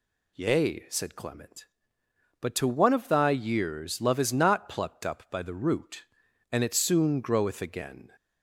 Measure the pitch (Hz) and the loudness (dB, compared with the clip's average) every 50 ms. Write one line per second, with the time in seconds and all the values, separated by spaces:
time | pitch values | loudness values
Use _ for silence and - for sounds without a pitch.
0 | _ _ _ _ _ _ _ - 87 107 131 165 160 104 - - - - - - | _ _ _ _ _ _ _ -4 0 2 4 4 4 2 -2 -4 -12 -6 -6 -6
1 | - - - - - 73 71 73 73 - _ - - _ _ _ _ _ _ _ | -6 -6 -10 -12 -12 -12 -12 -14 -20 -20 _ -20 -20 _ _ _ _ _ _ _
2 | _ _ _ _ _ _ _ _ - 123 - - 135 127 120 139 185 240 269 254 | _ _ _ _ _ _ _ _ -6 -4 -2 0 0 0 4 4 4 4 4 2
3 | - - 160 147 147 143 143 131 107 110 117 110 95 82 76 78 80 85 - - | 0 2 2 4 4 2 2 0 0 0 0 0 0 0 -4 -6 -8 -8 -6 0
4 | 113 123 127 135 135 113 123 135 156 185 202 196 - - - - 92 82 _ _ | 0 2 2 2 0 0 2 4 4 4 4 2 -2 -8 -6 -4 -4 -4 _ _
5 | - 85 76 - - _ - 92 87 90 87 92 120 165 139 85 - _ - - | -6 -6 -6 -6 -10 _ -8 -8 -6 -8 -8 -4 -2 -2 -2 -2 -4 _ -18 -20
6 | - _ _ _ _ _ _ _ _ _ - 120 120 113 - - - - 180 165 | -20 _ _ _ _ _ _ _ _ _ -2 0 0 0 0 -2 0 2 2 4
7 | 160 151 147 135 113 - 117 110 104 98 - - 95 82 - 87 78 67 65 65 | 4 2 0 -2 0 0 2 2 2 0 -2 -6 -8 -8 -8 -10 -10 -10 -14 -18
8 | 62 - - _ _ _ _ _ | -20 -20 -20 _ _ _ _ _